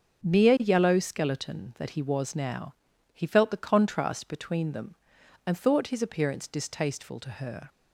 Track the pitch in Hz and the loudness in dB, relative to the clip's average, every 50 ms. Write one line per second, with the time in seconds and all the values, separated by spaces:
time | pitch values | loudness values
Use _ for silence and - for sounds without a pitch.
0 | _ _ _ _ - 175 170 196 214 226 254 254 226 208 190 180 180 180 180 185 | _ _ _ _ -2 2 4 6 8 8 6 6 4 2 4 6 6 6 4 2
1 | 180 - - - 160 139 135 - - - 156 160 - 127 120 - 147 - - 156 | 0 -2 -4 -2 -2 -2 -2 -4 -6 -10 -10 -10 -10 -12 -10 -10 -10 -6 -6 -6
2 | 139 135 143 135 135 - - 151 139 127 120 123 - 139 - _ _ _ _ _ | -2 -2 -2 -2 -2 -4 -4 -6 -4 -4 -6 -8 -10 -12 -16 _ _ _ _ _
3 | _ _ _ - 170 156 - 214 220 220 208 - - - 208 208 214 202 - - | _ _ _ -8 -8 2 4 4 4 4 -2 -10 -2 2 4 4 4 2 0 -4
4 | 143 - - - - _ 156 - - - 175 165 160 156 139 117 113 - 170 _ | -4 -4 -6 -6 -10 _ -12 -12 -8 -6 -4 -4 -4 -4 -6 -8 -10 -12 -16 _
5 | _ _ _ _ _ _ _ _ _ 185 175 - - 254 285 294 269 - 254 220 | _ _ _ _ _ _ _ _ _ -4 -4 0 2 2 2 2 0 -4 -4 -6
6 | 233 214 - 160 151 143 135 - - - - 151 - - - - 160 143 135 - | -6 -6 -2 -2 -2 -2 -2 -6 -12 -8 -8 -8 -8 -8 -4 -4 -4 -4 -4 -8
7 | - - 127 117 - 131 107 - 135 123 117 - - 143 _ _ _ _ | -12 -14 -14 -12 -12 -14 -12 -10 -10 -10 -10 -12 -14 -16 _ _ _ _